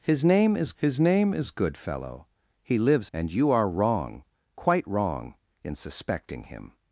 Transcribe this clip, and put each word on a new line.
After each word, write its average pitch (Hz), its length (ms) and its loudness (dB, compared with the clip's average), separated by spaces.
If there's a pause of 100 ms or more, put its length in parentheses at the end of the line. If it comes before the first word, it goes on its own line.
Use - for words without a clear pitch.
His 151 240 2
name 202 320 4
is 165 180 -2
his 143 260 0
name 190 340 4
is 156 160 -4
Goodfellow; 69 760 -4 (360)
he 120 160 0
lives; 120 320 2
and 82 200 -4
you 139 180 2
are 113 200 2
wrong, 82 540 0 (320)
quite 175 320 -2
wrong, 82 460 -4 (280)
in 76 140 -6
suspecting 73 680 -8
him. 52 280 -16 (200)